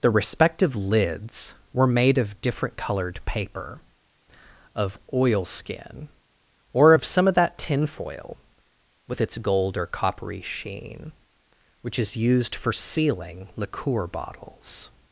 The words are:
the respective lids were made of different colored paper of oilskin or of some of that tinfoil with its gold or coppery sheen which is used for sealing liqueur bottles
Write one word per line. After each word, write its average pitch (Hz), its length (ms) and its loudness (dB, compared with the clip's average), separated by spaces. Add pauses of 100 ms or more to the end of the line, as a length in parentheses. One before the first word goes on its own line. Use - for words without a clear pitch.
the 127 80 4
respective 135 640 2
lids 98 760 0 (200)
were 131 140 4
made 127 300 4
of 107 240 -2
different - 340 -4
colored 92 500 -4
paper - 560 -6 (920)
of 101 240 -2 (140)
oilskin 127 960 -2 (640)
or 151 200 8
of 156 120 4
some 185 240 2
of 185 60 2
that 175 240 2
tinfoil - 800 -4 (680)
with - 140 -6
its 110 180 0
gold 98 380 0
or 87 100 -2
coppery 95 540 -4
sheen - 720 -12 (680)
which - 160 -4
is 110 180 -2
used 120 380 2
for - 180 -2
sealing 92 840 2
liqueur 110 500 -4
bottles - 880 -8 (200)